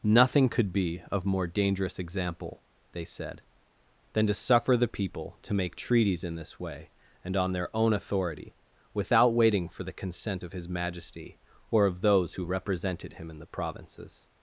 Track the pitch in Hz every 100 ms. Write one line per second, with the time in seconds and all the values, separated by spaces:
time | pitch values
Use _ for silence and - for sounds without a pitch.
0 | 107 113 127 143 131 - 104 95 90 87
1 | - 98 92 95 87 95 98 95 92 -
2 | 87 92 87 82 85 - _ _ _ 87
3 | 85 - 78 80 _ _ _ _ _ _
4 | _ 110 107 104 - 123 - 123 117 -
5 | 95 82 80 - - 101 90 - - 120
6 | 104 87 90 82 78 - 87 73 82 _
7 | _ _ 92 95 92 90 90 110 113 104
8 | - 98 90 78 - _ _ _ _ 104
9 | 98 113 123 117 113 101 87 - 90 -
10 | 95 - 110 92 87 92 85 87 87 87
11 | - 85 82 - _ - _ 113 101 90
12 | 104 98 87 - 85 92 - 90 92 90
13 | 82 - 82 78 80 - 85 78 85 -
14 | 92 - _ _